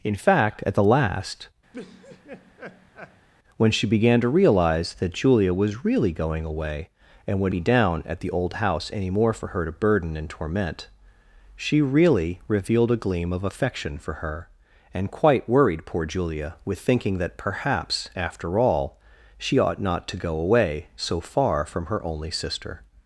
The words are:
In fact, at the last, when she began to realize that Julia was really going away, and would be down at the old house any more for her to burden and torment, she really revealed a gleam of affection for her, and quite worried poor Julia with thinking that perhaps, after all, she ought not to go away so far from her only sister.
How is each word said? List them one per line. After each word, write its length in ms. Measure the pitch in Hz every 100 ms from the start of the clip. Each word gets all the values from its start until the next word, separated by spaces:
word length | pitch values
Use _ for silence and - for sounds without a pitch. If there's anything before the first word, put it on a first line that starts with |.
In 120 | 107
fact, 480 | 104 - 185 107 -
at 100 | -
the 80 | 101
last, 640 | 101 131 113 90 - - - _ _ 247 196 - - - 294 262 _ _ 240 - _ - 190 _ _ _ _ -
when 140 | 113
she 140 | 107 101
began 340 | 107 117 120
to 60 | 120
realize 680 | 160 185 98 82 80 85 -
that 180 | 92
Julia 400 | - 131 120 92
was 320 | 90 104 104 202
really 260 | 254 110
going 320 | 78 80 80
away, 460 | 80 78 76 76 80 _ _ - -
and 120 | 98
would 140 | 95
be 100 | 92
down 420 | 87 123 101 82
at 160 | 78 85
the 100 | 90
old 240 | 90 90
house 360 | - 107 78 -
any 180 | - 92
more 220 | 98 113
for 160 | 110 87
her 160 | 95
to 80 | 80
burden 440 | 80 107 104 82 78
and 120 | 78
torment, 600 | - 78 92 95 - - _ - _ _ - -
she 260 | - - 151
really 600 | 143 143 175 113 82 90 -
revealed 420 | 104 95 113 117
a 60 | 120
gleam 360 | 104 87 85
of 120 | 90
affection 520 | 95 - 127 - 80 73
for 180 | -
her, 340 | 78 78 78 - _ _ _ _
and 180 | 90 98
quite 380 | - 156 127 -
worried 360 | 127 127 82
poor 200 | - 90
Julia 520 | 80 92 85 78 76 -
with 160 | - 95
thinking 380 | - 123 104 92
that 180 | 87 -
perhaps, 720 | 101 98 143 110 - - - -
after 420 | 85 - 85 98
all, 400 | 123 78 69 - _ - - -
she 200 | - 135
ought 220 | 95 87
not 280 | 98 85 -
to 80 | 95
go 200 | 87 80
away 500 | 87 117 92 76 - -
so 240 | - 85
far 440 | - - 131 76
from 220 | 76 90 80
her 160 | 104
only 280 | 82 78 78
sister. 520 | - - - - - - -